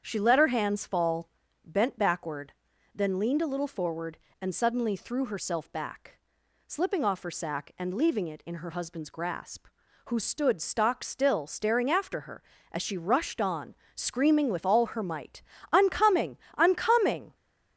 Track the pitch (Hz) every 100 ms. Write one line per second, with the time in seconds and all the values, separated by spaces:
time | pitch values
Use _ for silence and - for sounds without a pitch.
0 | - 214 214 262 302 240 208 208 - 180
1 | 170 165 - _ _ _ - 175 233 -
2 | 196 175 170 147 143 _ _ _ _ -
3 | 202 185 220 294 320 269 285 - 175 160
4 | 165 160 _ _ 190 180 233 240 233 190
5 | - 247 247 196 - 170 - 160 139 -
6 | - _ _ _ _ _ _ - 359 359
7 | 220 185 175 - 156 147 - - 185 190
8 | 330 233 170 151 - 170 170 170 170 165
9 | 151 - 175 60 - - _ _ _ _
10 | - 233 - - 294 196 - - 214 262
11 | - - 277 190 143 - 214 233 247 359
12 | 381 156 139 113 _ _ _ 180 - 190
13 | 165 262 - - 196 165 117 - _ -
14 | - 240 294 302 285 175 190 226 233 233
15 | 190 156 - - _ - - 359 392 -
16 | 427 359 165 120 - - 349 370 - 480
17 | 359 165 107 _ _ _ _